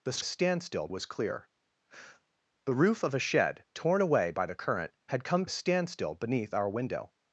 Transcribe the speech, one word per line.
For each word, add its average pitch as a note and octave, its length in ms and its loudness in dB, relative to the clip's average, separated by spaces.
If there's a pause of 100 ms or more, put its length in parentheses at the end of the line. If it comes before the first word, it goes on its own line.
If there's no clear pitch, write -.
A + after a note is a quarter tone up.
The - 180 -4
standstill E3+ 640 -2
was F#2 180 -6
clear. - 460 -4 (1120)
The C3+ 80 2
roof F3+ 300 4
of D3 100 0
a C3+ 60 0
shed, G2+ 460 2 (100)
torn F3+ 260 2
away B2+ 300 4
by F2+ 160 -2
the F2 80 -8
current, F#2 400 -4 (140)
had C3 160 -2
come F3+ 200 2
a E3 40 -4
standstill E3+ 680 -2
beneath A2+ 400 -2
our G2+ 160 0
window. A#2 440 -4 (180)